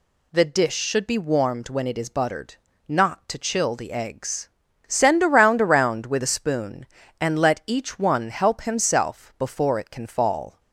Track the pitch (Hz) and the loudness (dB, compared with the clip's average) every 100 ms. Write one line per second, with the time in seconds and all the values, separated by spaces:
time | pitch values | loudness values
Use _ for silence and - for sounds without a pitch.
0 | _ _ _ 165 160 185 175 - - 214 | _ _ _ 0 2 2 0 0 -2 -2
1 | 202 233 156 151 131 120 117 135 127 117 | -2 -4 0 2 2 -2 -6 -4 -4 -4
2 | 117 135 120 87 - - _ _ - 156 | -4 -4 -4 -6 -12 -20 _ _ -4 0
3 | 190 - - - - 190 143 120 117 120 | 0 0 -14 -10 -6 -2 -2 -4 -8 -8
4 | 110 71 - - - _ _ _ _ - | -8 -10 -12 -12 -12 _ _ _ _ 2
5 | 262 330 349 277 214 233 202 147 127 110 | 4 4 4 6 6 4 4 4 4 -2
6 | 120 135 147 - 156 131 101 - 127 _ | -4 -4 -2 -4 -2 -4 -6 -14 -20 _
7 | - _ 160 156 160 151 - 247 - - | -20 _ -2 4 4 2 -2 -6 -6 -2
8 | 190 127 113 - 202 233 226 220 - 147 | 0 0 -2 0 0 0 -6 -4 0 0
9 | 80 - - _ 131 - 143 113 - - | 0 -6 -20 _ -8 -2 -2 -2 -6 -14
10 | 113 - 113 82 57 _ _ | -8 -2 0 -2 -10 _ _